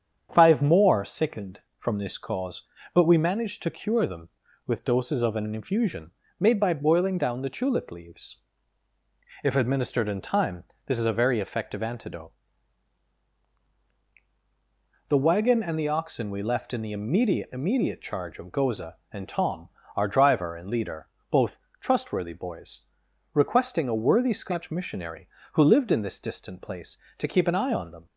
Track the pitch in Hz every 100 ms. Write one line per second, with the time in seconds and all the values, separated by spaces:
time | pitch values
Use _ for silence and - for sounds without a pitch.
0 | _ _ _ - 165 139 143 175 202 107
1 | 98 - 156 110 98 90 _ _ - 104
2 | 98 - - 98 92 - _ _ - 180
3 | 165 165 165 208 226 - 170 - - 233
4 | 139 85 82 _ _ _ - 117 - 123
5 | 123 135 117 107 107 110 - 208 220 87
6 | 80 _ _ _ 196 220 185 151 147 170
7 | 190 185 135 123 135 - 269 196 - 87
8 | 85 - - - _ _ _ _ _ _
9 | _ _ _ - 139 131 120 135 123 -
10 | 104 98 - 208 143 90 - _ - 123
11 | 113 107 127 117 98 117 - 104 110 120
12 | 101 85 80 _ _ _ _ _ _ _
13 | _ _ _ _ _ _ _ _ _ _
14 | _ _ _ _ _ _ _ _ _ _
15 | _ 143 143 196 220 233 175 160 147 156
16 | 160 - 104 98 104 123 - 120 110 104
17 | 107 180 233 123 - 127 151 254 147 -
18 | - 98 87 - 87 - 135 101 82 -
19 | _ 104 95 - 170 85 82 _ - -
20 | - 135 139 117 87 85 92 117 90 78
21 | - _ _ 143 120 - _ _ - 254
22 | - 98 85 82 90 82 85 - _ _
23 | _ _ _ 151 139 247 247 - 131 110
24 | 117 208 247 214 - 175 - 165 - 98
25 | 85 82 - _ - - 147 262 233 135
26 | 101 - 113 - - 90 - 92 - -
27 | _ - 147 180 170 180 269 143 85 82
28 | -